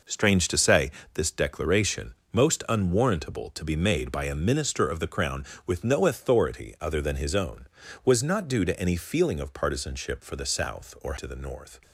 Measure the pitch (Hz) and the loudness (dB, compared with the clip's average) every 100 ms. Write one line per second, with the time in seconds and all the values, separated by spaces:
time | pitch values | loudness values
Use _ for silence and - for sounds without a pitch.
0 | - - 107 95 - 80 - 92 67 - | -12 0 4 4 2 2 6 6 4 -6
1 | - - 78 - 73 - 71 101 98 - | -8 -4 -4 0 -2 0 2 2 2 -4
2 | 57 - _ 104 151 - - 110 92 92 | -10 -18 _ 2 4 4 2 4 2 4
3 | 127 85 - - 55 - 78 78 98 78 | 4 2 -2 -8 -8 -8 -4 2 2 2
4 | 65 73 71 71 90 147 143 - 104 82 | -2 -4 -4 -2 0 2 0 0 0 0
5 | - - 78 67 - - - 92 117 143 | -4 -2 -2 -4 -10 -12 -4 -2 0 2
6 | 185 127 - 117 76 - 53 - 78 76 | 2 2 2 4 4 -2 -14 -8 -2 -2
7 | 71 69 73 98 80 55 - _ - - | -2 -2 0 -2 -2 -8 -20 _ -20 -2
8 | - 120 147 208 160 127 82 - 87 87 | 2 4 2 -2 0 0 0 0 0 0
9 | - 156 175 78 69 - 73 67 - 67 | -2 0 0 0 -6 -2 -2 -2 -6 -8
10 | - 67 - 67 69 - 64 50 - - | -8 -8 -8 -8 -4 -4 -4 -6 -16 -10
11 | 69 69 62 64 67 65 - - _ | -8 -8 -10 -10 -10 -10 -14 -20 _